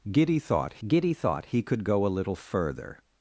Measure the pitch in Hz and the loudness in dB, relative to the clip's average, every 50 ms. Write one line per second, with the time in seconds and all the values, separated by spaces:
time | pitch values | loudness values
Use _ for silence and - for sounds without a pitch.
0 | _ 104 98 139 160 160 165 151 - - 110 78 67 - - - 110 104 156 170 | _ 0 2 2 4 4 2 -2 0 0 0 0 0 -2 -8 -10 -2 2 2 2
1 | 165 175 160 - - 98 76 71 - - - 123 - - 127 113 98 101 104 101 | 2 0 -2 0 -2 -2 -2 -2 -6 -2 -2 -2 0 0 -4 -2 0 0 2 2
2 | 101 101 95 95 92 98 95 - - - - 95 85 76 67 65 - 50 - - | 2 2 0 0 -2 -2 -4 -6 -8 -4 -2 -2 -2 -2 -4 -6 -12 -14 -16 -18
3 | _ _ _ _ | _ _ _ _